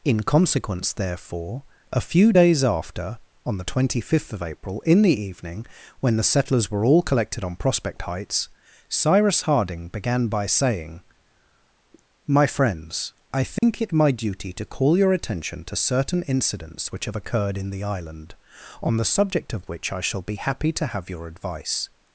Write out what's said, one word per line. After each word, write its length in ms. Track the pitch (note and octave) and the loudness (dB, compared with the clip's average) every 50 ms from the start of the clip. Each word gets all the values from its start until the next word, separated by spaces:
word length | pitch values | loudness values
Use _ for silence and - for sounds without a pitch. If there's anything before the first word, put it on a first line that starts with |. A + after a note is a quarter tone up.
| - | 2
In 180 | D#3 A#2+ G#2+ | 2 2 2
consequence 720 | G#2 - - D#3 F#3 - - C3+ - - F#2+ F2+ - - - | 2 4 4 4 4 4 2 -2 -2 -2 -6 -4 -4 -6 -4
therefore, 680 | - G2+ F2+ F2 F2 - - F2 F2 E2+ E2+ G#2+ C#3 - - _ _ _ _ | -2 -2 -2 -4 -6 -8 -8 -8 -8 -6 -6 -8 -10 -10 -14 _ _ _ _
a 100 | - A#2+ | -2 -2
few 320 | - - - E3+ G3+ A3+ | -2 2 4 6 6 8
days 320 | G3+ F3+ F3 F3 E3 C#3 C3+ | 8 8 8 6 6 4 2
after, 560 | A#2+ F#2 D#2+ - - - - E2+ F#2 A2+ - - _ _ _ _ | 2 2 0 -2 -6 -8 -6 -6 -6 -8 -10 -14 _ _ _ _
on 120 | B2+ A2 | -4 -4
the 80 | F#2 F2+ | -4 -4
twenty 360 | - - B2+ C3 B2+ - B2 | -2 0 0 0 2 0 -4
fifth 300 | - - - D#3 - - | 0 0 0 0 0 -4
of 100 | A#2 F2+ | -8 -6
April, 380 | F2 E2 D2+ _ - G2 F#2+ - | -6 -6 -8 _ -8 -8 -8 -4
in 200 | - - E3 G3+ | 4 4 6 6
the 200 | G#3+ G3 C#3+ G2 | 6 4 4 2
evening, 440 | G#2 G2 F2+ - - E2+ E2+ G2+ A#2 - - - - - - - | -2 -8 -10 -10 -10 -8 -8 -8 -10 -12 -16 -20 -20 -20 -8 0
when 160 | - B2 A2+ | 2 2 4
the 160 | A2 A2+ - | 4 2 2
settlers 400 | - C#3+ - - C3+ A#2+ G#2+ - | 2 2 2 4 2 0 2 0
were 140 | G#2+ G2+ G#2+ | -2 0 4
all 160 | B2 D3 F3 | 6 6 4
collected 420 | - - C#3 A#2+ G#2+ - - - F#2 | 4 2 0 0 0 -2 -4 -6 -6
on 140 | F2+ F2 | -6 -6
Prospect 460 | - - C3+ - - - F#2+ - - - | -2 -2 0 0 0 -4 -6 -8 -6 -8
Heights, 440 | - F2 F#2 G#2 _ - - - - - _ _ _ - _ _ | -6 -6 -6 -6 _ -4 -6 -6 -6 -14 _ _ _ -20 _ _
Cyrus 540 | _ - - - D3+ F3 G#3 G#3+ G#3 - - | _ -6 -2 2 4 4 4 4 4 0 0
Harding 480 | - - D3 B2+ G2+ E2+ F2 E2+ E2+ E2 | 0 2 2 2 2 0 -4 -8 -10 -8
began 380 | - G#2+ F#2 A#2+ B2 B2+ B2 | -10 -6 -2 0 0 0 0
by 180 | A2 A2+ G#2 G2+ | 0 0 -2 -2
saying, 560 | G#2 - - C#3 B2+ A2 F2 D#2 D#2+ D#2+ E2 _ _ _ _ _ _ _ _ _ _ _ _ _ _ _ _ _ _ - _ _ _ _ _ _ | -2 0 0 2 0 0 -2 -6 -10 -14 -16 _ _ _ _ _ _ _ _ _ _ _ _ _ _ _ _ _ _ -20 _ _ _ _ _ _
"My 220 | - C#3+ C#3+ D3 | 2 4 4 4
friends, 680 | - - - C#3 A#2 F#2 D#2+ D#2+ D#2+ - - - - _ _ _ _ - | 2 2 2 2 2 0 -2 -8 -10 -10 -10 -10 -10 _ _ _ _ -2
I 100 | C3+ C3+ | -2 -2
think 380 | - - - - A#3 G#3+ - | -2 0 2 2 2 2 0
it 100 | A3+ - | -4 0
my 220 | D#3+ D#3 D3+ D3 C3 | 4 4 4 4 4
duty 400 | A2 A2+ G#2+ F#2 - - F#2+ F2+ | 0 -2 -4 -4 -4 -8 -10 -8
to 200 | - G#2+ - - | -8 -8 -8 -2
call 240 | - C3 C#3+ E3 | 2 4 4 4
your 140 | F#3+ G3 F#3+ | 4 4 4
attention 540 | F#3+ F3+ - - G#2 E2+ D#2+ - - D#2+ E2 | 2 0 -2 -4 -4 -4 -4 -8 -8 -10 -10
to 200 | - - - - | -8 -6 -4 -2
certain 380 | - B2+ B2+ C#3 - F3+ F3 F3 | 0 0 0 0 0 -2 -2 0
incidents 680 | - C3 C3 B2 - - - - D2+ D#2 - - - | 0 0 0 0 -2 -4 -6 -10 -12 -12 -12 -10 -8
which 140 | - F#2+ - | -8 -6 -6
have 120 | A2+ G2+ | -6 -6
occurred 400 | G#2+ - - - A2 G2+ G2+ F#2+ | -6 -6 -2 0 0 0 0 -2
in 140 | G2 F#2+ G2 | -4 -4 -6
the 140 | G2 F#2+ G2+ | -6 -4 -4
island, 500 | G2+ G2+ F#2 E2+ D#2+ D#2+ D#2+ D#2+ D#2 - _ _ _ - - - - - - | -4 -4 -6 -6 -10 -12 -14 -14 -16 -18 _ _ _ -20 -20 -20 -20 -14 -4
on 160 | - - A2+ A2+ | -2 0 0 2
the 140 | A2+ - | 0 0
subject 420 | - - G3+ F#3+ - - - - - | 2 0 0 0 0 -4 -4 -4 -8
of 120 | F#2+ - | -8 -6
which 280 | - E2+ E2+ - - F#2+ | -8 -10 -8 -6 -6 -6
I 80 | F#2 | -4
shall 200 | - - - G2 | -4 -4 -4 -4
be 140 | F2 - G#2+ | -4 -6 -8
happy 380 | - - C#3 C3 - - D#3 D#3 | -4 -4 -6 -4 -2 -2 -2 -2
to 140 | - D3+ B2+ | -2 -4 -4
have 200 | - G2+ E2+ - | -4 -6 -6 -6
your 180 | F2 E2 E2+ | -10 -8 -8
advice. 640 | E2+ E2 - - F#2+ E2 D2+ C#2+ - - - - - _ _ _ _ | -12 -12 -8 -8 -8 -8 -6 -8 -6 -6 -6 -8 -10 _ _ _ _